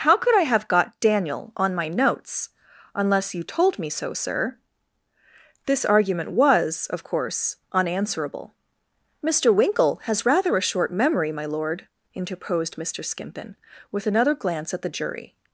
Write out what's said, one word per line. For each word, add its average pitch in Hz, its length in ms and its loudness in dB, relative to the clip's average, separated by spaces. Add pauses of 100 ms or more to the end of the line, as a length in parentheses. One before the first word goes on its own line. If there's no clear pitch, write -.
'How 320 160 6
could 480 180 2
I 370 100 6
have 240 220 2
got - 320 2
Daniel 190 560 0
on 190 200 0
my 165 120 -2
notes, 185 640 -2 (460)
unless 196 400 0
you 170 80 -4
told 370 340 2
me 202 100 -6
so, - 280 -6
Sir?' 135 420 -4 (1080)
This 269 180 0
argument 190 480 2
was, 185 580 2
of - 140 -6
course, - 540 -4 (160)
unanswerable. 180 800 -2 (680)
'Mister 294 300 2
Winkle 190 520 4
has 214 200 -2
rather 311 320 2
a 185 60 2
short - 280 -2
memory, 185 440 0
my 151 100 -6
Lord,' 156 420 -4 (280)
interposed 175 640 -4
Mister - 240 -8
Skimpin, - 540 -10 (360)
with 202 160 -2
another 240 260 4
glance 170 400 -4
at 175 100 -6
the 160 120 -4
jury. - 400 -8 (180)